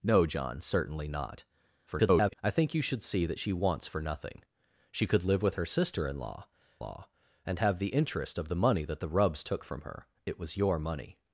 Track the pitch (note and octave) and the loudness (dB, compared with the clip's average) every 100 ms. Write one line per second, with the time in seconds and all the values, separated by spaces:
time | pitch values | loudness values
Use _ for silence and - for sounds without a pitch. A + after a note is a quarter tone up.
0 | A2 G#2 E2+ D#2 C2 C2 - F#2+ C#2+ D2+ | 6 4 4 0 -4 -4 -2 0 0 -6
1 | D2+ D2 C2 - - _ _ _ _ D#2 | -4 -4 -6 -10 -20 _ _ _ _ 0
2 | G#2+ G#2+ G2+ - G#2 - D#3 D#3+ - A#2+ | 6 6 6 0 0 2 2 0 -2 -2
3 | - G2 E2 D#2 G#2 F2+ F#2+ D#2+ - - | 0 0 0 -2 -2 0 0 0 -4 -6
4 | D#2 D2+ - - _ _ _ _ _ - | -4 -6 -8 -14 _ _ _ _ _ -4
5 | A3 G#2 F2 F#2+ G2+ - E2+ - F3+ - | 2 2 4 2 2 0 -2 0 0 0
6 | C#2+ C#2 A1+ - - _ _ _ G1+ - | -4 -4 -8 -10 -16 _ _ _ -12 -12
7 | - _ _ _ - F2+ G#2+ F2+ G2 C3+ | -18 _ _ _ -6 0 2 2 0 2
8 | D3+ - C#2 - D#2 F2 A#2 F#2+ D2+ D#2 | 0 -2 -4 -4 -2 2 4 2 -2 -4
9 | E2 F2 G2+ D2 - G2 - C2+ - - | 0 4 4 2 -4 -4 -6 -10 -10 -16
10 | - _ - - E2 G2 G2 E2 D#2 D2+ | -18 _ -10 -8 -8 0 2 2 -2 -6
11 | A1 - _ | -8 -18 _